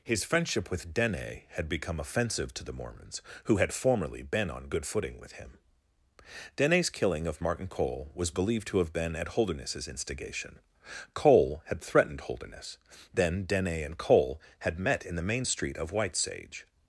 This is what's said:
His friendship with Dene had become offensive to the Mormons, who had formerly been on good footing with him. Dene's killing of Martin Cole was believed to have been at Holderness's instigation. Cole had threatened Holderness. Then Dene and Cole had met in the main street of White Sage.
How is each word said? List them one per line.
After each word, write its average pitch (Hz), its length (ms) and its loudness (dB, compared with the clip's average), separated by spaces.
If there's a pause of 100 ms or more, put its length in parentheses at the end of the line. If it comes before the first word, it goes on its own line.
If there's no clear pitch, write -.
His 117 200 0
friendship 160 480 0
with 85 240 -6
Dene 67 540 -2
had 80 200 -6
become 82 300 -4
offensive 78 560 -2
to - 80 -10
the 65 100 -10
Mormons, 55 480 -12 (220)
who 107 140 4
had 92 160 2
formerly 78 500 0
been 98 260 -2
on 65 200 -10
good 78 160 -2
footing 78 340 -4
with - 140 -16
him. - 260 -16 (960)
Dene's 165 340 4
killing 85 380 0
of 78 140 -4
Martin 85 260 -2
Cole 69 480 -2
was 87 160 -2
believed 104 380 0
to 101 100 4
have 82 140 2
been 82 220 -2
at 82 140 -6
Holderness's 76 580 -2
instigation. - 720 -10 (540)
Cole 80 520 8
had - 160 -4
threatened - 400 2
Holderness. - 560 -10 (360)
Then 90 300 2
Dene 87 400 0
and 71 140 -8
Cole 76 440 6 (180)
had 85 200 -2
met 104 260 0
in 87 100 -6
the 82 60 -2
main 117 240 -2
street 73 320 -4
of 80 160 -4
White 104 240 -2
Sage. - 500 -6 (240)